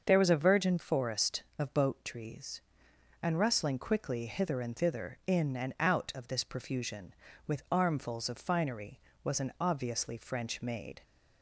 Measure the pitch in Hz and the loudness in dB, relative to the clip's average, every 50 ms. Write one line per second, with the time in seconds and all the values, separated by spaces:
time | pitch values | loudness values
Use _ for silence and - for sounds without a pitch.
0 | _ - 285 196 196 175 170 147 147 185 196 202 175 185 180 170 - - 165 139 | _ 6 6 6 8 6 6 6 6 6 6 6 4 2 0 0 0 0 0 0
1 | 127 117 110 - - - - - - _ _ - 147 135 _ 151 139 139 - _ | 0 0 -2 -2 -2 -2 -4 -8 -12 _ _ -6 -6 0 _ 2 2 2 0 _
2 | _ - - 120 110 110 - - - - - - _ _ _ _ - - _ _ | _ -12 -10 -10 -10 -10 -12 -12 -12 -12 -12 -14 _ _ _ _ -20 -20 _ _
3 | _ _ - _ - 170 160 165 202 233 - - - 147 135 123 - - 220 214 | _ _ -12 _ -2 0 2 2 2 2 2 0 0 0 -2 -2 0 0 0 0
4 | - - 127 120 117 113 - - 196 175 143 127 120 117 117 - 170 175 147 113 | 0 -4 -4 -4 -4 -6 -2 -2 0 0 0 -2 -2 -4 -2 0 0 0 0 0
5 | 92 90 - - _ - 185 175 156 143 131 123 127 131 - - 160 180 175 127 | -6 -8 -10 -8 _ 2 2 4 2 2 0 -2 -4 -4 -2 0 2 2 2 2
6 | - - - 139 117 - 131 123 - _ - 127 - - 135 127 117 - 107 104 | 0 -4 -10 -10 -6 -4 -4 -4 -4 _ -6 -8 -4 -2 -2 -2 -2 -4 -6 -8
7 | 95 - - _ - - - - - - 151 135 - _ 170 185 185 175 156 131 | -12 -14 -18 _ -20 -20 -20 -12 -4 -4 -4 -4 0 _ 2 4 4 4 2 0
8 | - - 117 117 - - 120 - - - 180 170 165 139 120 107 104 101 131 - | -2 -4 -6 -4 -4 -6 -6 -6 -2 0 0 2 2 0 -2 -6 -10 -12 -14 -20
9 | _ - _ _ _ 143 139 - 135 127 - _ 170 180 160 131 131 120 113 - | _ -20 _ _ _ -2 -2 -2 -2 -4 -2 _ 0 0 0 0 -2 -2 -2 -4
10 | - - 120 113 - - 131 123 117 113 - - 123 123 117 107 73 65 69 - | -4 -4 -6 -10 -6 -6 -4 -4 -4 -4 -6 -4 -4 -4 -4 -4 -6 -10 -12 -14
11 | - _ _ _ _ _ _ _ | -18 _ _ _ _ _ _ _